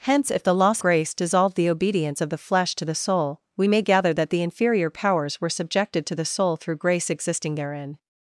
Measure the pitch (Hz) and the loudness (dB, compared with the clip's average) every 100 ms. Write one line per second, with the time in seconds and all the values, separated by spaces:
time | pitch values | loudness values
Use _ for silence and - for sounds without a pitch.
0 | - 285 269 - - 180 190 220 180 170 | 2 2 2 0 2 4 4 4 2 2
1 | 156 - 175 185 190 180 170 165 190 196 | 0 -4 0 2 2 2 0 2 0 0
2 | 151 143 156 156 - 185 180 - 160 156 | -2 -4 -4 -6 0 0 0 -4 -6 -4
3 | - 185 143 147 _ - 196 214 208 190 | -2 0 0 -6 _ -2 2 2 4 4
4 | 175 165 156 175 170 - 233 220 165 - | 4 0 0 0 -2 0 2 2 0 -2
5 | 202 175 147 - 170 - 165 196 208 165 | 0 0 -2 -4 -4 -4 -2 -2 0 -4
6 | 147 165 160 - 185 160 - 156 180 175 | -4 -6 -4 0 0 0 -6 -4 0 0
7 | - 165 - 165 151 151 143 143 143 147 | -2 -4 -4 -4 -4 -4 -6 -8 -10 -14
8 | _ _ | _ _